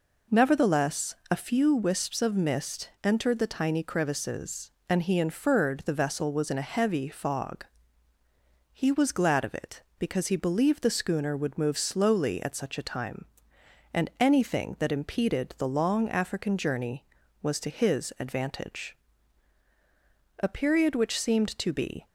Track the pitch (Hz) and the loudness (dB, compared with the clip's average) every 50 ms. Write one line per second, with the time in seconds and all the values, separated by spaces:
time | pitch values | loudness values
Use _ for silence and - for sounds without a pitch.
0 | _ _ _ _ _ _ 220 220 254 262 302 285 285 202 160 147 143 156 - - | _ _ _ _ _ _ 6 6 6 6 6 4 6 4 4 4 2 0 -2 -4
1 | - - - _ _ - 180 - - - 240 254 285 302 294 247 202 175 190 - | -6 -8 -8 _ _ -4 -4 -2 -2 -2 2 4 4 4 4 4 2 2 0 0
2 | - - - - 233 226 208 196 170 151 127 139 - - - - - - _ _ | -2 -4 -2 -2 0 0 2 2 2 2 0 0 -2 -6 -10 -12 -12 -16 _ _
3 | - 202 214 226 - 247 240 226 220 - - - 156 160 156 165 165 - - 170 | 0 2 2 2 2 0 0 0 -2 -4 -2 -4 -2 0 0 -2 -4 -2 -2 -2
4 | 156 139 147 - - - 120 - - - - - - - _ _ _ - 180 175 | -2 -2 -2 -4 -6 -6 -6 -8 -8 -10 -12 -12 -14 -16 _ _ _ 0 0 0
5 | 165 180 190 175 160 160 - - - 285 277 226 160 135 139 139 - - 147 151 | 2 2 2 2 2 0 -2 -2 0 2 4 4 4 2 0 -2 -4 -4 0 0
6 | 139 139 - - 151 147 143 151 151 - 143 135 139 - - 233 233 220 175 143 | 0 0 0 -2 -2 -2 0 -2 -2 0 -2 -4 -4 -4 -2 0 0 0 0 -2
7 | 135 147 - - - 147 139 131 - - - - - _ _ _ _ _ _ _ | -4 -6 -10 -6 -4 -2 -2 -2 -4 -6 -10 -14 -16 _ _ _ _ _ _ _
8 | _ _ _ _ _ _ _ _ _ _ _ _ _ _ _ - 262 269 277 302 | _ _ _ _ _ _ _ _ _ _ _ _ _ _ _ 0 0 2 4 4
9 | 294 254 - - 180 165 147 135 120 104 - - - _ - - _ _ _ _ | 2 2 2 2 4 4 4 2 0 -2 -8 -10 -12 _ -18 -20 _ _ _ _
10 | 175 - - 190 170 - 190 160 - 175 175 208 262 294 294 - - 233 - - | -8 -4 -2 -4 -2 0 -2 -2 0 -2 0 2 2 2 2 2 0 0 0 0
11 | - - 165 156 143 147 147 139 147 143 - - 151 151 143 - - - - 185 | -2 0 0 0 0 -2 -2 -2 -4 -4 -2 0 0 0 0 -2 -4 -4 0 2
12 | 196 214 226 196 147 117 90 - - - - - - 131 - - 135 - - 135 | 4 4 4 2 2 -2 -2 -2 -4 -6 -6 -6 -10 -8 -8 -10 -8 -8 -6 -6
13 | 120 107 - - - _ _ _ _ _ _ _ _ - - - _ _ - 170 | -6 -6 -8 -12 -16 _ _ _ _ _ _ _ _ -20 -20 -20 _ _ -2 -2
14 | 160 - _ - 247 269 285 277 233 - - 123 - - - - 151 151 151 139 | -2 -2 _ 2 4 6 6 4 4 2 -2 -2 -2 -4 -4 -4 -2 -2 0 -2
15 | 147 - - - 233 226 156 127 127 - - - 139 131 131 147 160 180 202 220 | -4 -4 -2 0 0 0 0 0 -2 -6 -6 -4 -4 -2 0 0 2 2 2 0
16 | 226 - - 180 185 - - 190 - 214 196 185 - 156 135 123 123 120 123 135 | 0 0 0 -2 -2 -2 -6 -6 -2 -2 -2 0 0 -2 -2 -2 -4 -6 -6 -10
17 | _ _ _ _ _ _ _ _ - 147 147 - - 151 - - 240 208 156 120 | _ _ _ _ _ _ _ _ -4 -4 -4 -2 -6 -8 -2 0 2 2 2 0
18 | - - - - 127 131 - 131 131 139 - - - - - - - - - _ | -2 -8 -8 -8 -8 -4 -4 -4 -4 -4 -6 -8 -10 -10 -10 -12 -14 -14 -16 _
19 | _ _ _ _ _ _ _ _ _ _ _ _ _ _ _ _ _ _ _ _ | _ _ _ _ _ _ _ _ _ _ _ _ _ _ _ _ _ _ _ _
20 | _ _ _ _ _ _ _ - - 190 - - 285 285 311 330 320 311 277 240 | _ _ _ _ _ _ _ -4 -4 -4 -2 0 2 2 4 4 4 4 4 2
21 | 226 - - - - - 226 220 214 208 - - - 180 151 151 - - - - | 0 0 0 -4 0 2 4 4 2 0 -2 -4 -4 -2 -2 -2 -4 -4 -6 -12
22 | - _ | -14 _